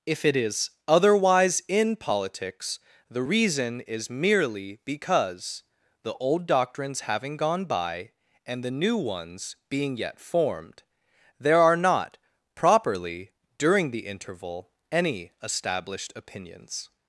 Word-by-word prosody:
If 155 -1 -3
it 150 -2 +5
is 110 -5 0 0.2
otherwise 185 +1 +6
in 220 +3 +2
politics, 95 - -4 0.3
the 125 +2 -4
reason 140 - +1
is 110 0 -7
merely 120 - 0
because, 140 - -2 0.4
the - - -6
old 160 +7 -1
doctrines 135 -2 0
having 135 +8 -4
gone 160 +5 -1
by 85 - -4 0.3
and 125 +1 -7
the 125 - -4
new 185 - 0
ones 90 - -6
being 140 -1 -3
yet - - -7
formed, - - -2 0.6
there 160 +3 +5
are 165 0 +8
not 180 +1 +1 0.4
properly, 90 - +2 0.3
during 165 +1 +4
the 115 -4 -8
interval, 90 -3 -11 0.2
any 150 - -1
established 90 +1 -4
opinions." - - -12
135 Hz, 120 wpm, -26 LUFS, -, 0.6 s, are